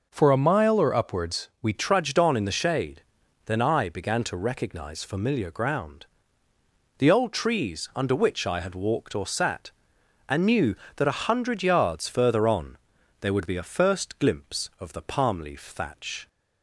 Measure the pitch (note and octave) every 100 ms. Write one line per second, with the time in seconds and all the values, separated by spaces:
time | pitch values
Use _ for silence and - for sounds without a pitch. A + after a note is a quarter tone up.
0 | _ - D3 C3+ D3 G3+ A3 A3 C#3+ A#2
1 | - F#2+ E2+ - - _ A2 G#2 - G3
2 | C#3+ C#3 E3+ A#2+ G2 - E3+ D#3 D#2+ C#2+
3 | _ _ _ _ - A2 B2+ D#3 G2 F#2
4 | F#2+ A2+ A2+ F2+ G#2+ C3 - F2 D2 D#2
5 | - F#2+ A#2 C#3+ F2 - A#2+ D3 D#2 D2
6 | - _ _ _ _ _ _ _ _ _
7 | C#3 G#3+ B3 - A3 A3+ A2 D#2+ - -
8 | C3 C3 A3+ - G2 F2 F#2 F#2 G2+ A#2
9 | - G#2+ F#2+ - F3 - - _ _ _
10 | _ _ - C#3+ G3 A#3+ B2+ F#2+ - -
11 | C#3+ - - A#3+ A#3+ A3+ F3+ F3 G2+ D#2+
12 | - - B2 A2 A2+ G2+ C#2 - _ _
13 | _ _ G2+ G2 F2+ F2+ F2 - F#3 F#3+
14 | - - C#3 D2+ _ - - _ F2 -
15 | - - B2+ F#2 D2 D2 - - D#2 -
16 | - - - _ _ _